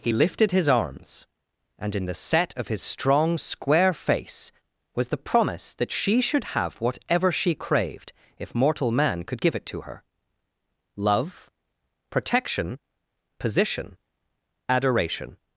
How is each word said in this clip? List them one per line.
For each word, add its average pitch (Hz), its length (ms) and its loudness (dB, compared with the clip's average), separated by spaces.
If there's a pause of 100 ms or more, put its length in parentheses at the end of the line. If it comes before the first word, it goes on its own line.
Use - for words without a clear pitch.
He 117 120 0
lifted 180 400 2
his 180 160 2
arms, 95 580 0 (520)
and 101 160 -4
in 95 120 -2
the 90 80 -4
set - 420 0
of 123 120 -6
his 107 140 -4
strong, 156 540 2
square 170 560 2
face - 580 -4 (460)
was 123 120 -2
the - 160 -6
promise 151 500 0
that - 180 -4
she 233 300 2
should - 340 -2
have 87 240 -2
whatever 165 500 0
she 170 240 0
craved 98 600 -2 (240)
if - 160 -10
mortal 127 380 2
man 117 320 0
could - 180 -6
give 123 160 2
it 98 100 -6
to 85 160 -8
her 58 220 -14 (920)
love, 104 540 0 (600)
protection, 127 680 -2 (640)
position, 120 560 0 (720)
adoration. 117 680 0 (180)